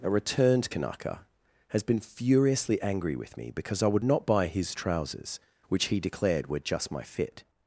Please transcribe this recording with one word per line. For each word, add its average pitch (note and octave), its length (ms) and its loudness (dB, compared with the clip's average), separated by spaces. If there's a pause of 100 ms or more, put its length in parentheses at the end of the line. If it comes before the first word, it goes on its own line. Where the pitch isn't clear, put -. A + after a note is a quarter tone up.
A F#2 60 0
returned B2+ 600 2
Kanaka - 560 -6 (440)
has G#2+ 140 0
been A2+ 160 2
furiously C3 800 2
angry F2+ 360 -2
with - 200 -10
me A#1 140 -10
because - 320 -4
I A2 40 4
would G#2 180 2
not C#3 220 2
buy G2+ 200 4
his F2 280 -4
trousers, - 640 -4 (300)
which F#2+ 160 0
he G2+ 140 0
declared E2 480 0
were C#2+ 120 -2
just - 320 -4
my C#2+ 100 -6
fit. - 400 -6 (240)